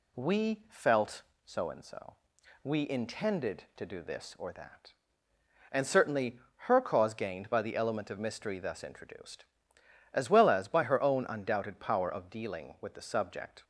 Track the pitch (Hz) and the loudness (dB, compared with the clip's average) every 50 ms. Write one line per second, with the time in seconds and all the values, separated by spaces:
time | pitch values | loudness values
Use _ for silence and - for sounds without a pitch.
0 | _ _ _ 123 123 160 202 214 220 220 220 208 _ _ - - - 135 117 107 | _ _ _ -6 -2 0 0 2 0 -2 -4 -6 _ _ -20 0 4 6 6 6
1 | 104 - - - - _ _ _ _ - - 107 90 78 65 71 - - - - | 4 2 -4 -16 -18 _ _ _ _ -8 -6 -4 -4 -4 -6 -10 -14 -16 -16 -16
2 | - - - _ _ _ _ _ _ - - _ _ 135 151 151 147 - 139 127 | -16 -18 -20 _ _ _ _ _ _ -20 -20 _ _ -4 -2 -2 -2 -2 -2 -4
3 | 113 - - - 190 220 208 165 127 107 90 - - _ _ - 110 87 101 87 | -4 -6 -6 -4 -2 -2 -2 -2 -2 -4 -6 -6 -14 _ _ -12 -10 -10 -10 -10
4 | 80 80 73 - - - - _ 95 90 82 85 78 - - _ _ - _ _ | -8 -8 -10 -10 -10 -14 -14 _ -12 -10 -10 -12 -16 -18 -20 _ _ -20 _ _
5 | _ _ _ _ _ _ _ _ _ _ _ _ - - - 135 135 - - 190 | _ _ _ _ _ _ _ _ _ _ _ _ -18 -6 -4 -4 -4 4 4 4
6 | 170 147 147 139 127 120 120 - _ _ _ _ - - 247 262 254 - 160 123 | 4 6 2 -2 -2 -4 -6 -10 _ _ _ _ 2 4 4 4 4 4 4 4
7 | 107 110 110 - 110 98 92 92 98 - 120 113 104 110 - 101 113 113 110 110 | 4 4 0 -4 -6 -4 -4 -8 -4 0 0 0 0 0 -2 -2 -2 0 -2 -4
8 | 101 - 107 98 107 110 - - - 110 98 92 95 87 80 - - 69 - - | -6 -8 -8 -6 -6 -6 -6 -6 -8 -8 -8 -4 -6 -8 -8 -8 -12 -14 -14 -16
9 | - - - - - - - _ - _ _ _ _ _ _ _ _ _ - _ | -18 -18 -18 -18 -16 -18 -18 _ -20 _ _ _ _ _ _ _ _ _ -20 _
10 | _ _ - 127 135 113 185 226 220 165 107 95 95 - - 165 147 117 135 117 | _ _ -2 -2 2 6 8 8 8 8 6 4 0 0 0 0 4 4 2 4
11 | 135 143 135 131 123 - 110 107 95 117 110 104 98 104 92 _ - - 117 95 | 4 4 2 2 0 -4 -8 -6 -2 -2 -2 -2 -2 -6 -12 _ -2 0 0 0
12 | 90 85 - 95 90 92 - 110 113 107 90 82 69 65 80 _ - 101 - - | 0 -2 -4 -6 -10 -10 -10 -8 -8 -6 -8 -8 -10 -14 -14 _ -12 -12 -12 -12
13 | - - - 110 101 92 - - - - _ - _ | -12 -4 -2 -2 -2 -2 -6 -12 -12 -12 _ -20 _